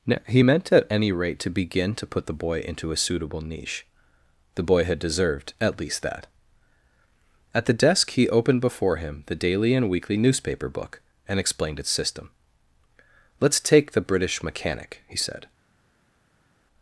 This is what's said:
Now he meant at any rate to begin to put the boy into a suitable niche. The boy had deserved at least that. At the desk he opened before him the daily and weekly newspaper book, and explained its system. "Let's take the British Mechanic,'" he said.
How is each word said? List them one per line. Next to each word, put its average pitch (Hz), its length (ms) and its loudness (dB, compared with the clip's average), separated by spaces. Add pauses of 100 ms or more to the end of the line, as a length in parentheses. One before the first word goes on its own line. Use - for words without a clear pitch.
Now - 120 2 (100)
he 123 140 6
meant 135 320 4
at - 180 6
any 107 220 2
rate 87 300 -2
to 95 100 -4
begin 92 440 -2
to - 120 -10
put - 200 -6
the 85 60 -6
boy 82 280 -4
into 82 300 -8
a 78 60 -4
suitable 80 440 -4
niche. 80 440 -10 (680)
The 95 80 -2
boy 87 220 4
had 82 140 -2
deserved 82 600 -2
at 98 200 -2
least 78 240 -8
that. - 240 -8 (1300)
At 117 120 0
the 127 80 2
desk 156 380 4
he 123 180 2
opened 120 320 2
before 98 360 0
him 73 300 -10
the 87 80 -4
daily 95 380 2
and 127 160 2
weekly 92 280 0
newspaper 110 520 0
book, - 320 -10 (260)
and 98 120 -2
explained 78 400 -4
its 71 100 -8
system. - 420 -6 (1080)
"Let's 143 180 2
take 151 320 4
the 104 100 2
British 92 400 -2
Mechanic,'" - 640 -8
he - 120 -12
said. - 300 -8 (1300)